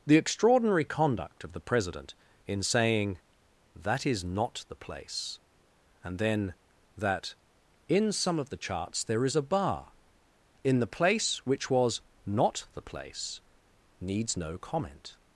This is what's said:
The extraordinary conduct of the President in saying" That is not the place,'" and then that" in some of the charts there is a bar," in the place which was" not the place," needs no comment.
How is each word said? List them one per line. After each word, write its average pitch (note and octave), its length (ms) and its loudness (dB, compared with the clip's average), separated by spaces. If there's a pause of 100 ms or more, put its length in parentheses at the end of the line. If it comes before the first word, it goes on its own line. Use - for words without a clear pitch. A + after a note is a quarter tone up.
The D3 100 10
extraordinary G#3+ 640 4
conduct B2+ 600 -2
of D#2 100 -14
the - 60 -8
President F2 560 -2 (320)
in G2 160 -2
saying" A2 560 2 (560)
That G2+ 280 -2
is A2+ 200 -2
not F#2+ 440 -4
the - 80 -14
place,'" - 640 -12 (680)
and F2 140 -8
then G#2+ 380 0 (420)
that" G2 380 -2 (540)
in G#3 220 2
some F3 280 0
of C3+ 100 -6
the F#2 80 -10
charts - 460 -6
there A#2 220 0
is C3 100 0
a D3 100 2
bar," C#3+ 460 -2 (720)
in C3 160 4
the A#2 80 2
place - 580 0
which - 240 -2
was" B2 320 2 (240)
not A2+ 480 0
the - 80 -10
place," - 600 -12 (580)
needs G2+ 360 -2
no E2+ 220 -6
comment. F2+ 600 -8 (180)